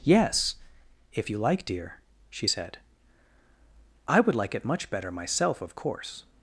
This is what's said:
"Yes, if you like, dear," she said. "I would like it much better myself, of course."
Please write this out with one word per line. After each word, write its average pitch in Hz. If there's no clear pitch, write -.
"Yes, -
if -
you 104
like, 139
dear," 90
she -
said. 90
"I 165
would -
like 101
it -
much 156
better 95
myself, 90
of 85
course." -